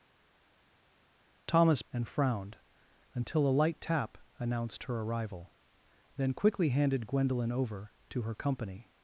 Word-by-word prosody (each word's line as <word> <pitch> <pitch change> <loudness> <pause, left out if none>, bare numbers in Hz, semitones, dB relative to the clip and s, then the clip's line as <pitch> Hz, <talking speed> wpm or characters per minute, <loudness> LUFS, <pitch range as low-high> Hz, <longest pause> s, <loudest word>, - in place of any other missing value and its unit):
Thomas 165 -6 +6
and 120 -2 -3
frowned 115 -7 -1 0.6
until 140 +5 +1
a 135 0 +4
light 155 +2 +3
tap 160 -9 -1 0.2
announced 120 -3 -3
her 120 -3 -3
arrival. 110 -5 -5 0.7
Then 135 -1 +1
quickly 200 -2 +3
handed 135 -3 +2
Gwendolyn 130 -3 +1
over 110 -5 -3 0.2
to 125 - -2
her 115 0 -4
company. 115 -5 -4
125 Hz, 120 wpm, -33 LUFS, 115-140 Hz, 0.7 s, Thomas